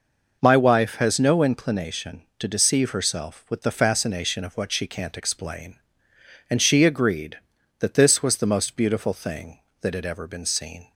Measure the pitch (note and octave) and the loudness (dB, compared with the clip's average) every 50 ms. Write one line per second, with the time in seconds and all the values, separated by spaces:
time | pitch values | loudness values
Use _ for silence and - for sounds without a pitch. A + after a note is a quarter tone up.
0 | _ _ _ _ _ _ _ _ - B2+ C3 C3+ B2+ B2+ A#2 A2+ A#2 - - - | _ _ _ _ _ _ _ _ 6 6 6 8 6 6 6 4 2 -2 -2 -2
1 | B2 A2+ - - C3 C3+ C3 - D3 C3+ A#2+ - - - G#2+ F#2+ E2+ D#2+ - - | -2 0 0 2 2 2 4 4 2 0 0 -2 -4 -4 -4 -4 -4 -6 -10 -10
2 | - - - - _ _ _ _ - G2 G#2+ G2+ - - C#3+ C3+ C3 A#2+ - G2 | -10 -12 -14 -16 _ _ _ _ -8 -6 -2 0 0 2 2 0 -2 -2 -4 -4
3 | F#2 - - E2+ D#2 E2 - - _ _ A#2 - - A2+ - - A#2+ A2 A2+ - | -4 -4 -6 -6 -10 -10 -14 -18 _ _ -10 -4 -4 -4 0 2 2 2 2 0
4 | - A#2 G2 F2 E2+ - - F#2 F2+ F2+ _ - G2+ - - - G2+ - - - | -2 -4 -4 -4 -6 -6 -6 -6 -10 -8 _ -8 -6 -6 -6 -6 -6 -8 -8 -10
5 | F#2 F2 - F2 - - - _ F#2+ E2 E2+ E2+ D#2+ F2+ - _ _ _ _ _ | -10 -8 -10 -8 -8 -8 -8 _ -10 -12 -12 -12 -14 -18 -20 _ _ _ _ _
6 | _ _ _ _ _ - - - _ _ A#2+ A#2 - - C#3+ C#3+ D#3 E3 C#3+ B2+ | _ _ _ _ _ -20 -20 -20 _ _ -2 0 2 4 6 6 6 4 4 2
7 | B2+ A2+ F2+ D2+ D#2 D2+ - - _ _ _ _ _ _ _ _ - G2 _ - | 0 0 0 -2 -8 -12 -16 -20 _ _ _ _ _ _ _ _ -6 0 _ 6
8 | C#3 C#3+ - - - C3 - - A#2 G#2 G#2 G2 - - _ - A2+ G#2+ A2 G#2 | 6 6 6 2 0 -2 -2 0 0 0 0 0 -2 -4 _ -2 0 0 0 -2
9 | - G#2+ F#2+ - - G2+ D#2+ D2 - E2 D#2+ _ _ _ _ _ - G2 E2+ F#2 | -2 -6 -6 -6 -8 -10 -10 -10 -14 -16 -20 _ _ _ _ _ -6 -6 -6 -4
10 | E2+ F2 E2+ F2+ E2+ E2 F2 F2 F2 - - - D#2 D#2+ E2 E2+ F2 _ _ | -6 -8 -8 -8 -12 -12 -12 -8 -6 -6 -6 -6 -8 -10 -16 -18 -20 _ _